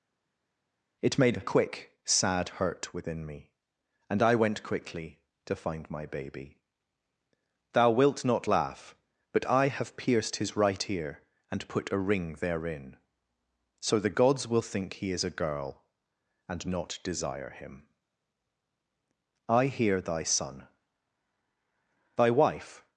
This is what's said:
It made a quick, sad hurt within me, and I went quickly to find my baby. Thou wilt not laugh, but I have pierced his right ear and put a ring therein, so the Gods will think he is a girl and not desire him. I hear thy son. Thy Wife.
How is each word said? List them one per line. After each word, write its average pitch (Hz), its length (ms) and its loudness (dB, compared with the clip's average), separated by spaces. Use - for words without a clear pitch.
It - 180 2
made 123 180 4
a - 140 -6
quick, - 540 0
sad 92 460 0
hurt - 420 -4
within 82 320 -8
me, 73 260 -14
and 101 100 0
I 113 140 6
went 107 300 2
quickly 82 540 -8
to - 100 -2
find 80 340 -6
my 76 180 -8
baby. 69 500 -10
Thou 120 180 6
wilt 131 340 4
not 117 240 0
laugh, 80 480 0
but - 140 0
I 135 240 2
have - 280 -6
pierced - 400 0
his - 180 -4
right 101 340 2
ear 80 320 -4
and 98 160 -6
put - 240 -4
a 98 60 0
ring 92 380 0
therein, 80 600 -4
so - 180 0
the 98 120 0
Gods 127 360 4
will 117 140 2
think 95 340 -6
he 98 160 -4
is 90 140 -2
a 90 60 -4
girl 73 520 -6
and 90 200 -8
not 90 360 -4
desire 71 480 -6
him. 69 360 -18
I 123 180 4
hear 107 320 2
thy 82 240 -4
son. 67 440 -4
Thy 120 120 6
Wife. 120 540 2